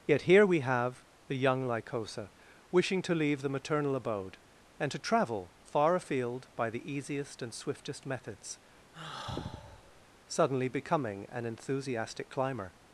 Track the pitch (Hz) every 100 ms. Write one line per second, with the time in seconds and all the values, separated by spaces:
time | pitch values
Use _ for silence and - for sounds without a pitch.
0 | - 139 156 190 208 170 127 123 123 127
1 | - - - 139 135 131 127 113 - 120
2 | 104 - 98 - - - - 180 175 190
3 | 170 165 147 143 139 135 - 151 143 135
4 | 117 104 95 - - - - - 143 151
5 | - 226 170 107 90 - - 151 151 180
6 | - 139 120 123 - - 113 117 - 143
7 | 131 143 143 - 120 - - 131 - 135
8 | 139 127 - 101 - - - - - -
9 | 156 - - - - - - - - -
10 | - - - - 151 135 127 139 - 165
11 | 117 98 107 123 117 113 - 135 135 117
12 | 113 - - - 131 127 95 - -